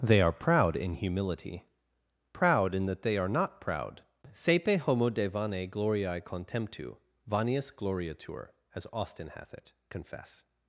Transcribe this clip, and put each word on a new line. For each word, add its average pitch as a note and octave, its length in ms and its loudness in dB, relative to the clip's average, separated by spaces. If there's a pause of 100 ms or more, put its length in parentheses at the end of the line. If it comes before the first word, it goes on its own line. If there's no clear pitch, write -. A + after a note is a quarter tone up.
They A2+ 160 8
are E2+ 120 6
proud A2+ 440 2
in E2+ 200 -2
humility, F#2+ 680 -4 (680)
proud A#2 400 4
in F#2+ 140 0
that F#2+ 160 -2
they G#2+ 160 2
are F#2 100 0
not D#3 320 -2
proud, C#2+ 400 -6 (320)
saepe F3 460 2
homo A#2+ 320 2
de G#2 180 0
vanae G2 400 -2
gloriae G2+ 540 0
contemptu, F2+ 720 -6 (320)
vanius A#2 420 0
gloriatur, F2+ 800 -6 (240)
as - 180 -10
Austin - 360 -8
hath - 260 -14
it, - 200 -20 (160)
confess. - 540 -12 (240)